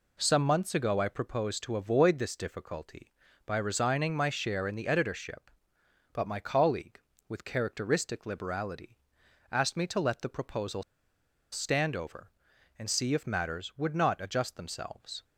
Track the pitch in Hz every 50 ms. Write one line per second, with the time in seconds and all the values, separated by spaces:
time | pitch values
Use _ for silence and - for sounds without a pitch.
0 | _ _ _ - - - 156 147 143 139 151 175 185 - - 160 123 110 101 98
1 | 98 101 _ - 120 - - 120 107 104 101 - - - 117 104 98 104 113 131
2 | 156 180 170 135 120 - - - 95 85 - 90 - - - 78 78 - - -
3 | - _ _ _ _ - _ _ _ - 107 110 104 104 98 - 120 123 135 139
4 | 156 160 160 147 143 147 139 - - 120 101 95 95 98 104 113 - - 151 170
5 | 156 110 90 - - - - - _ - _ _ _ _ _ _ _ _ _ _
6 | _ _ _ 120 104 98 104 - - - - 135 151 165 123 87 82 - _ -
7 | _ _ _ _ _ _ 113 - - - - 131 117 107 _ - 107 104 143 175
8 | - - 120 - - 110 101 - 95 90 90 95 107 101 87 - - - - _
9 | _ _ _ _ _ _ _ _ _ _ - 127 135 - - 165 175 175 - 202
10 | 160 123 113 - - 127 - - 135 - - 120 104 101 - 98 95 _ _ _
11 | _ _ _ _ _ _ _ _ _ _ - - - - 139 143 151 160 131 92
12 | 82 78 - - - - _ _ _ _ _ _ _ _ _ - 110 107 - -
13 | 127 123 143 156 - 123 107 90 85 80 80 87 101 - _ - 147 160 151 165
14 | 170 135 101 - 92 - - 127 127 - _ - 87 - - - - - - -
15 | _ - - - _ _ _